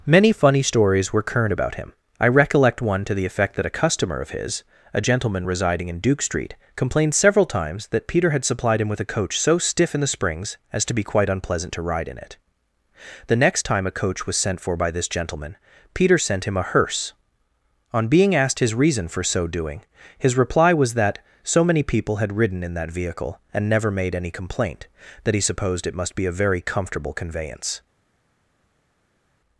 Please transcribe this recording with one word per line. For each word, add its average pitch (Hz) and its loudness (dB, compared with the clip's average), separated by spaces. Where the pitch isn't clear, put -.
Many 196 6
funny 139 4
stories 98 2
were 107 2
current 110 0
about 65 -2
him. - -12
I 117 4
recollect 139 4
one 101 0
to 101 -2
the 95 -2
effect 98 -2
that 87 -2
a - -6
customer 90 0
of 69 -8
his, - -6
a 104 0
gentleman 107 0
residing 90 0
in 87 -8
Duke 131 2
street, - -6
complained 151 0
several 202 4
times 87 -6
that - -2
Peter 175 2
had 139 -2
supplied 113 0
him 107 0
with 104 -4
a 104 -4
coach - -4
so 165 2
stiff - 0
in 147 -2
the 135 0
springs - -4
as 113 -2
to 120 -4
be 110 0
quite 101 2
unpleasant 90 -4
to 87 -6
ride 82 -4
in 64 -14
it. - -18
The 117 4
next 147 2
time 98 0
a 92 -2
coach - -4
was 95 -4
sent 92 -2
for 90 -4
by 85 0
this 85 -4
gentleman, 82 -6
Peter 185 4
sent - -2
him 98 -2
a 92 0
hearse! - -2
On 113 0
being 185 6
asked 135 0
his 110 2
reason 117 0
for 90 -6
so 87 -2
doing, 80 -6
his 123 2
reply 160 4
was 127 2
that 104 0
"so - 2
many 160 2
people 107 0
had 101 -2
ridden 95 0
in 85 -8
that 80 -6
vehicle 85 -6
and 104 0
never 107 2
made 92 -2
any 87 -4
complaint, 92 -6
that 107 2
he 104 2
supposed 92 -2
it 76 -6
must 90 -6
be 95 0
a 90 0
very 95 0
comfortable 80 -6
conveyance." 80 -8